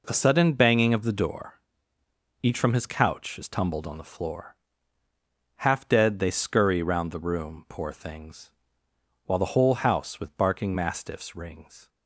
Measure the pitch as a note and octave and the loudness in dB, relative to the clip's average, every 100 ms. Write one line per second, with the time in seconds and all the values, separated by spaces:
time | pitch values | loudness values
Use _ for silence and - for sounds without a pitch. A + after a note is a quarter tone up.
0 | - - C3+ D3 E3+ C3+ A#2+ A#2 A#2 A2+ | -4 2 4 6 4 6 4 6 4 2
1 | A2+ G2+ F2 - - _ _ _ _ _ | 0 -2 -2 -4 -14 _ _ _ _ _
2 | _ _ _ _ A#2+ A#2+ B2 A#2+ - - | _ _ _ _ -2 0 0 0 -4 0
3 | A2 D2 - - - - F#2 D#2 D#2+ D2+ | 0 0 -10 -12 -8 -2 -2 -2 -6 -10
4 | E2 - E2 D#2+ - _ _ _ _ _ | -14 -8 -8 -6 -14 _ _ _ _ _
5 | _ _ _ _ _ _ C3+ C3+ - A#2+ | _ _ _ _ _ _ 0 0 2 4
6 | A2 G2+ F#2+ - - A2+ G2 F2+ E2+ F2 | 4 2 -2 -2 0 2 4 2 0 -2
7 | E2+ E2 E2+ E2+ D#2 D#2 - - D#2 - | -2 -6 -4 -4 -6 -12 -14 -8 -8 -8
8 | D#2+ D#2 D#2 - - _ _ _ _ _ | -12 -12 -16 -18 -20 _ _ _ _ _
9 | _ _ - F#2 F#2 C3 C3 B2 B2+ E2 | _ _ -4 -2 2 2 2 2 0 0
10 | - - - - F#2+ F#2+ G2+ F#2 E2+ - | -4 -12 -14 0 0 0 -4 -2 -4 -6
11 | - D#2+ - F2 E2+ D#2+ D#2+ - _ _ | -12 -14 -14 -14 -14 -16 -20 -20 _ _